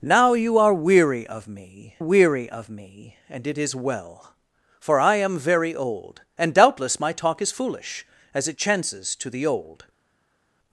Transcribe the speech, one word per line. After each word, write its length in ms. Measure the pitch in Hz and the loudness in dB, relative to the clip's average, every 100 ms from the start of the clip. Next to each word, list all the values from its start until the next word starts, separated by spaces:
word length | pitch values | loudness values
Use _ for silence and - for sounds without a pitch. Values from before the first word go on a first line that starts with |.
Now 300 | 131 208 247 | 2 4 4
you 240 | 240 226 220 | 2 2 4
are 160 | 214 | 4
weary 540 | 185 160 190 156 123 110 | 2 4 4 4 -2 -8
of 200 | 110 107 | -14 -14
me 480 | 101 92 98 110 _ | -18 -18 -20 -20 _
weary 520 | 165 196 175 139 117 | 2 4 4 2 -6
of 200 | 113 107 | -12 -14
me, 460 | 104 98 98 113 _ _ | -16 -18 -20 -20 _ _
and 180 | 139 131 | -10 -8
it 120 | 143 | -6
is 160 | 147 | -6
well; 580 | 131 127 113 85 - - _ _ _ _ _ | -4 -6 -6 -10 -20 -20 _ _ _ _ _
for 180 | - 143 | 0 2
I 180 | 160 208 | 4 2
am 200 | 196 180 | -2 -2
very 380 | 135 175 165 | 0 0 0
old, 480 | 160 131 101 50 - _ - | -4 -6 -6 -12 -20 _ -4
and 160 | 165 | 2
doubtless 440 | 165 247 - 127 - | 6 6 6 -6 -4
my 140 | 147 | -6
talk 300 | 165 165 160 | -2 -4 -2
is 100 | 196 | -8
foolish, 540 | - 254 147 - - - _ _ | -6 -6 -6 -12 -16 -18 _ _
as 160 | 139 139 | -6 -6
it 80 | - | -6
chances 580 | 208 202 160 98 95 - | -2 -2 -4 -10 -12 -10
to 120 | 131 | -10
the 160 | 127 | -4
old. 400 | 151 113 80 80 - _ _ _ _ _ _ _ _ | -2 -4 -6 -20 -20 _ _ _ _ _ _ _ _